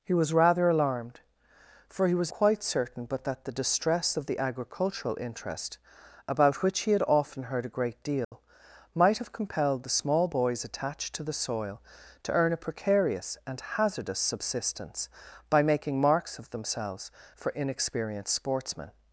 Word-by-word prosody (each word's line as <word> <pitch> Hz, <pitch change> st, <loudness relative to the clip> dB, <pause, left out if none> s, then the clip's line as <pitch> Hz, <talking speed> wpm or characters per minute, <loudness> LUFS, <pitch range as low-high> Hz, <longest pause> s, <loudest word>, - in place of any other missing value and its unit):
He 185 Hz, -, -1 dB
was 160 Hz, -2 st, +3 dB
rather 175 Hz, +2 st, +6 dB
alarmed; 130 Hz, -7 st, 0 dB, 0.7 s
for 190 Hz, -1 st, +1 dB
he 180 Hz, -, +3 dB
was 175 Hz, -2 st, -1 dB
quite 210 Hz, +1 st, +3 dB
certain 120 Hz, -9 st, -2 dB
but 130 Hz, +2 st, -5 dB
that 130 Hz, -1 st, -5 dB
the 135 Hz, -, -6 dB
distress 160 Hz, +8 st, +2 dB
of 145 Hz, -3 st, -3 dB
the -, -, -3 dB
agricultural 135 Hz, +9 st, -3 dB
interest, 120 Hz, -2 st, -7 dB, 0.5 s
about 145 Hz, +3 st, +4 dB
which 190 Hz, 0 st, +2 dB
he 215 Hz, -, 0 dB
had 205 Hz, -, +4 dB
often 145 Hz, -3 st, +2 dB
heard 125 Hz, -1 st, -3 dB
a 125 Hz, -, -10 dB
great 120 Hz, -2 st, -3 dB
deal, 140 Hz, -5 st, -4 dB, 0.5 s
might 185 Hz, +6 st, +5 dB
have 245 Hz, -4 st, -9 dB
compelled 145 Hz, -, -1 dB
the 130 Hz, -, -13 dB
small 155 Hz, +7 st, +3 dB
boys 125 Hz, -7 st, 0 dB
attached 140 Hz, +2 st, -6 dB
to 155 Hz, -, -4 dB
the 155 Hz, 0 st, -5 dB
soil 110 Hz, -6 st, -3 dB, 0.4 s
to -, -, -4 dB
earn 165 Hz, 0 st, +4 dB
a 165 Hz, -, 0 dB
precarious 195 Hz, +5 st, 0 dB
and 130 Hz, -1 st, -7 dB
hazardous 205 Hz, -, -1 dB
subsistence -, -, -2 dB, 0.4 s
by 150 Hz, -1 st, +6 dB
making 150 Hz, -2 st, +1 dB
marks 150 Hz, +1 st, +3 dB
of 115 Hz, -, -16 dB
themselves 110 Hz, -4 st, -5 dB, 0.2 s
for -, -, -4 dB
inexperienced 115 Hz, -7 st, -2 dB
sportsmen. 130 Hz, -1 st, -3 dB
145 Hz, 160 wpm, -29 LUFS, 125-170 Hz, 0.7 s, rather